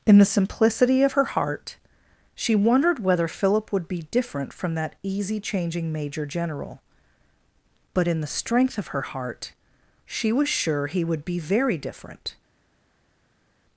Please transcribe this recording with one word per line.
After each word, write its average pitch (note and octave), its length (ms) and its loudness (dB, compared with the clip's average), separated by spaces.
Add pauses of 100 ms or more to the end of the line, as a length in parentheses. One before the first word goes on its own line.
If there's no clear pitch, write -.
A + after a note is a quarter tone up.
In G#3 100 12
the G3+ 80 12
simplicity A#3 760 2
of C#4 100 2
her C4+ 140 2
heart D3+ 500 -4 (580)
she - 220 0
wondered B3+ 440 2
whether F3+ 280 2
Philip G#3 420 0
would F3+ 160 -2
be E3+ 240 -8
different C#3+ 440 -4
from E3 200 -6
that D#3+ 300 -6
easy G3+ 380 -4
changing E3+ 500 -4
major D3+ 340 -6
general; D3 560 -6 (1080)
but F3 160 2
in E3 140 -2
the D3 120 -8
strength B3+ 440 0
of - 180 -8
her C#3 60 -2
heart - 500 -10 (540)
she - 260 -2
was C#4+ 160 2
sure D3 380 -2
he E3+ 180 -2
would E3 220 -2
be F3 120 -4
very G3 380 0
different. - 600 -12 (1400)